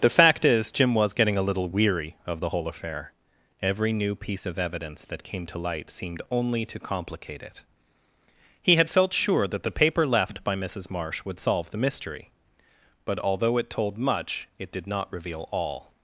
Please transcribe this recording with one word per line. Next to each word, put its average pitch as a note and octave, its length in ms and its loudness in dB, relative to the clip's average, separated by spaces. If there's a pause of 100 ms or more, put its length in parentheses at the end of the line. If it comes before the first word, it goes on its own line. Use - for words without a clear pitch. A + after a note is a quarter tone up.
The B2 80 6
fact E3 360 6
is A#2 260 4
Jim B2+ 240 4
was G#2+ 180 4
getting G#2+ 240 2
a G2 60 2
little F#2+ 260 0
weary F2+ 480 0 (100)
of E2+ 140 -4
the E2+ 100 -2
whole E2 200 -2
affair. D#2 420 -10 (500)
Every G#2 300 0
new G#2 240 0
piece - 300 -6
of F2 120 -4
evidence D#2+ 460 -6
that - 200 -10
came F2+ 240 -8
to - 100 -10
light E2+ 320 -6
seemed E2+ 320 -8 (100)
only A#2+ 340 0
to - 140 -12
complicate E2 640 -6
it. - 180 -16 (1000)
He F3 140 6
had D#3+ 140 4
felt F#3 220 4
sure C3+ 340 2
that G2 180 -4
the G#2+ 80 -2
paper D#3 340 4
left G#2+ 360 0
by G2 140 0
Missus F#2+ 340 -6
Marsh E2 360 -4
would F#2 120 -6
solve F#2 320 0
the G#2 80 -6
mystery; A2 520 -4 (760)
but G2+ 160 -2
although A2 380 2
it A#2+ 120 -2
told G#2 280 -2
much A2+ 500 -2 (100)
it F#2+ 140 -10
did F#2 160 -6
not G2+ 240 -2
reveal E2+ 400 -8
all. D#2 400 -4 (120)